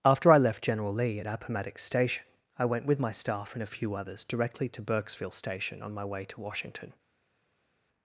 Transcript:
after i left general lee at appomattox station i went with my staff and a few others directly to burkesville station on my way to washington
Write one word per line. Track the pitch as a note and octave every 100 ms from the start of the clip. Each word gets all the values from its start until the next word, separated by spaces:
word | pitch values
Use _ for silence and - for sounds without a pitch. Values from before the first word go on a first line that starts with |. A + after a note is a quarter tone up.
after | C3+ C3+ F3
i | D3+
left | B2 G#2+
general | - A2 G#2
lee | G#2 B2 G#2
at | G#2+
appomattox | A2 - G#2+ G2 -
station | - B2+ B2 - - _ _ -
i |
went | B2 A#2+ C#3
with | C#3
my | A#2
staff | G#2 - G#2 G#2
and | B2
a | G#2
few | - A2
others | G2+ F#2+ F#2+
directly | - A#2 A#2 - B2+
to | -
burkesville | G#2 G#2+ G#2 - G2
station | - - F#2+ - G2
on | G#2
my | G#2
way | G2+ G2 G2
to | -
washington | G#2 - - - - - _ _ _ _ _ _ _ _ _ _